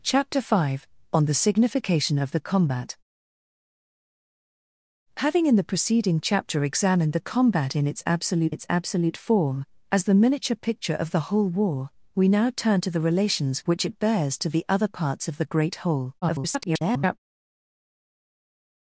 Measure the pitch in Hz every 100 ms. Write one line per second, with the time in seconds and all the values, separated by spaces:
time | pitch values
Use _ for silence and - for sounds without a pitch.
0 | - 262 269 277 - 196 143 135 - -
1 | - 160 151 143 214 208 233 262 - 165
2 | - 143 139 160 - 196 160 123 120 -
3 | _ _ _ _ _ _ _ _ _ _
4 | _ _ _ _ _ _ _ _ _ _
5 | _ - 285 349 320 220 175 180 - 226
6 | 196 160 - 196 - 156 143 - 196 185
7 | 156 160 - 247 254 180 135 151 143 -
8 | - 170 - 170 160 147 - 175 - 185
9 | 165 - - 220 147 135 139 - _ 196
10 | 196 196 233 277 - 233 - 226 - 156
11 | 165 170 147 208 202 175 208 135 135 -
12 | - - 190 208 240 - 226 196 185 165
13 | 160 175 208 - 139 131 - 170 - -
14 | 214 220 143 - 165 160 - 196 214 -
15 | 151 135 - 147 151 160 156 - 180 143
16 | 127 - 175 135 131 277 185 156 170 240
17 | 185 - _ _ _ _ _ _ _ _
18 | _ _ _ _ _ _ _ _ _